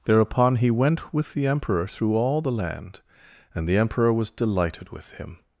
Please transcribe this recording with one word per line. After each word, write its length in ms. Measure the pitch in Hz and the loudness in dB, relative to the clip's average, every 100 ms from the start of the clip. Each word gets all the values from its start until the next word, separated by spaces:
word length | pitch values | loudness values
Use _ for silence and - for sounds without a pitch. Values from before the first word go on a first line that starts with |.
Thereupon 520 | - 110 107 - 123 127 | 4 4 4 2 2 4
he 140 | 120 | 2
went 420 | 113 139 165 - | 2 2 0 -2
with 200 | 151 147 | -4 -4
the 120 | - | -2
Emperor 420 | 139 143 - 90 95 | -2 -2 0 -2 -2
through 280 | - 110 | -2 0
all 260 | 110 123 151 | 0 0 -2
the 100 | 156 | -2
land, 500 | 117 87 80 85 - _ _ - - _ | -2 -4 -6 -12 -18 _ _ -20 -20 _
and 140 | - 82 | -6 0
the 100 | 95 | 2
Emperor 340 | 113 - 117 | 2 2 2
was 200 | 113 107 | 2 -2
delighted 580 | - 113 95 85 - 87 | -2 0 2 0 -4 -14
with 240 | 80 - | -16 -16
him. 300 | - 80 82 _ _ | -16 -14 -16 _ _